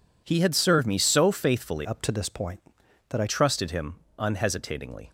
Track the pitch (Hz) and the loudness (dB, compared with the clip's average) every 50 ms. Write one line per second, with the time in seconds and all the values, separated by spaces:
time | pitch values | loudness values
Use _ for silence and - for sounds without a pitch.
0 | _ _ _ _ _ - 165 170 175 190 - - - 185 175 151 127 113 98 95 | _ _ _ _ _ -2 0 2 2 2 2 2 4 4 4 4 4 2 0 2
1 | - - - 147 160 196 202 - - 147 127 117 - - 82 78 76 101 113 _ | 2 4 4 6 4 4 2 2 0 0 0 0 -2 -6 -6 -6 -4 -6 -6 _
2 | - - 110 107 92 - _ - 104 87 92 - _ - _ _ _ _ _ _ | -4 -2 -2 -2 -6 -6 _ -6 -6 -6 -8 -12 _ -20 _ _ _ _ _ _
3 | _ _ - 117 104 104 - - 151 139 - - 98 82 87 87 76 76 90 - | _ _ -2 -2 -2 -2 2 2 2 2 2 -2 -4 -2 -2 -4 -4 -6 -10 -14
4 | _ _ _ - 107 107 107 92 117 104 87 - - - 78 69 71 64 62 52 | _ _ _ -4 -2 -2 -2 0 -2 -2 -2 -4 -6 -8 -8 -8 -8 -12 -12 -14
5 | 52 - | -14 -16